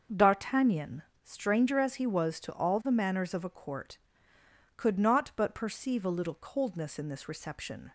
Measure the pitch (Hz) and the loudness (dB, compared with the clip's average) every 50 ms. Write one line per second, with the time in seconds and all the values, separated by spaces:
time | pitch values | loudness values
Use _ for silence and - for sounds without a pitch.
0 | _ _ 220 180 208 196 202 - - - - 269 269 247 190 156 147 - 127 156 | _ _ 4 6 8 8 8 4 -2 0 2 4 4 4 4 2 -2 -6 -10 -12
1 | - _ _ _ _ - - - - 208 208 226 254 247 277 269 269 262 - - | -12 _ _ _ _ -20 -18 -6 0 2 4 4 4 4 4 2 2 0 0 -2
2 | 254 240 196 175 165 160 160 - - - - - 160 175 190 220 220 269 247 226 | -2 0 2 2 0 0 -2 -6 -12 -12 -6 -2 0 0 0 0 0 0 0 2
3 | 202 190 185 190 185 170 - 175 175 175 _ - - - 139 131 - _ - _ | 2 0 0 -2 -2 -2 -4 -6 -6 -6 _ -12 -12 -10 -10 -10 -10 _ -18 _
4 | _ _ _ _ _ _ _ _ _ _ _ _ _ _ _ - - 226 196 185 | _ _ _ _ _ _ _ _ _ _ _ _ _ _ _ 0 0 0 2 4
5 | 208 220 247 285 277 - _ - 214 - - - 226 208 - - - 262 254 233 | 4 4 4 4 2 -2 _ -2 -2 -2 -2 -6 -6 -6 -6 -6 -6 -4 -4 -2
6 | 185 185 175 175 175 170 147 _ - - - 277 269 233 175 170 156 143 - - | -2 -2 -2 -2 -4 -4 -6 _ -16 -6 -2 -2 -2 -2 -4 -6 -8 -8 -8 -8
7 | 147 151 139 - - - 156 - - 160 143 - - - 107 - - - | -8 -8 -8 -10 -10 -12 -12 -10 -10 -12 -10 -10 -12 -12 -12 -12 -14 -16